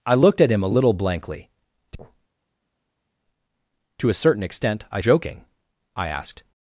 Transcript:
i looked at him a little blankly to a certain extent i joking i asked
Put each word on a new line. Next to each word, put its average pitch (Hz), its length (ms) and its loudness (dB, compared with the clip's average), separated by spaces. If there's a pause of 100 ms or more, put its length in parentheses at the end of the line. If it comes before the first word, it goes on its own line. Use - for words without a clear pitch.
i 123 120 2
looked 175 260 4
at 131 100 4
him 101 120 0
a 95 100 -2
little 123 200 4
blankly 87 580 -6 (2500)
to 123 100 0
a 104 60 0
certain 113 280 2
extent 107 480 -6
i 101 100 -6
joking 98 460 0 (520)
i 92 100 -4
asked 73 380 -10 (160)